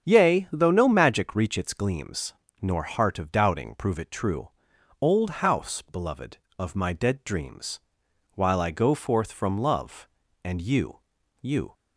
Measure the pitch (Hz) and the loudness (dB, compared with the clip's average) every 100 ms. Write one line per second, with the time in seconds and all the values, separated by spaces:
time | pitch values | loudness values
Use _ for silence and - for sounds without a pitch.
0 | - 220 170 180 185 151 170 190 262 214 | 6 6 8 4 -2 0 4 6 6 6
1 | 151 104 95 107 110 - - - 101 82 | 4 2 -2 0 0 -2 -6 -4 -2 -2
2 | 62 - - _ _ _ 95 85 76 - | -6 -10 -10 _ _ _ -2 -2 -4 0
3 | 107 - 78 107 104 76 57 - 101 82 | 0 -2 -2 2 2 2 -8 -6 -4 -4
4 | - - 110 73 - _ _ _ _ _ | -8 -4 -2 -2 -8 _ _ _ _ _
5 | 147 202 220 - 190 143 - - - 92 | 2 2 0 -2 0 0 -4 -12 -10 -8
6 | 85 65 62 - _ - 92 98 90 85 | -6 -8 -12 -18 _ -8 -6 -2 -4 0
7 | 120 135 - 95 67 - - - _ _ | -2 -2 -4 -6 -6 -12 -14 -14 _ _
8 | _ _ _ - 92 92 85 78 120 151 | _ _ _ -2 0 2 0 0 0 0
9 | - 113 107 - 101 98 135 123 - - | 0 0 -2 -4 -2 0 -2 -2 -4 -18
10 | - _ _ _ 87 90 92 135 76 - | -20 _ _ _ -6 -6 -2 -2 -2 -10
11 | _ _ _ _ 127 139 58 _ _ | _ _ _ _ -6 -4 -6 _ _